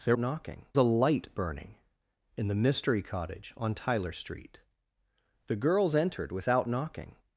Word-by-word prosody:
There 120 - +5
knocking 130 +6 -5
a 135 - +9
light 125 +5 +3
burning 85 -8 -6 0.6
in 110 - -3
the 100 - -1
mystery 125 -1 +3
cottage 95 +3 -8
on 110 -1 -2
Tyler 105 -8 -1
street. 80 - -11 0.8
The 115 - -2
girls 165 - +3
entered 165 - 0
without 125 +8 +2
knocking. 130 +6 -5
120 Hz, 140 wpm, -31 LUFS, 100-140 Hz, 0.8 s, a